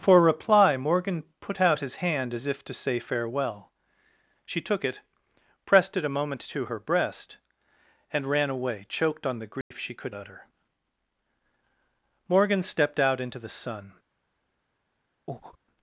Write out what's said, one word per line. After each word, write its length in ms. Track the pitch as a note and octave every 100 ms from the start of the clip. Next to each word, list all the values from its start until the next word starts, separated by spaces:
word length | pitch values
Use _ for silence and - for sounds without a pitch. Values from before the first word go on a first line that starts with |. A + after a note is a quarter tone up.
For 180 | - F3+
reply 580 | E3 D#3+ - G#3 F#3+ C3
Morgan 480 | C#3 F3+ F3+ F3 - _
put 200 | - G3
out 180 | F#3 D3+
his 180 | C3+ -
hand 360 | F3+ D3 B2
as 140 | A#2 C3+
if 180 | C#3
to 80 | -
say 240 | C3 - A#2+
farewell. 720 | - B2 A#2 C3+ C3 G#2 - _ _ _ _ _ _ _ -
She 120 | E3
took 240 | - G#3
it, 180 | B2+ - _ _ _ _ _ _ -
pressed 280 | G3 F3+
it 80 | F#3
a 140 | D3 C#3
moment 240 | D3 C3+
to 240 | - D3
her 140 | A2+ A2+
breast, 580 | - F3 A#2+ - - - _ _ _ _ _ _ _
and 140 | D3
ran 240 | C3+ C#3+ C#3+
away, 380 | C3 B2+ G#2 G2+
choked 380 | - D#3+ D3+ C3+
on 100 | A#2+
the 80 |
grief 320 | A2 C3+ - -
she 160 | -
could 220 | A#2 B2+
utter. 320 | G#2 G2 F#2+ - _ _ _ _ _ _ _ _ _ _ _ _ _ _ _ _ _ -
Morgan 320 | F#3 G3+ G3
stepped 380 | F3+ - D3 -
out 200 | C3+ C3
into 200 | B2+ A#2+
the 100 | A2+
sun. 440 | - C3 G#2+ G2 - _ _ _ _ _ _ _ _ _ _ _ _ - B2 - - _ _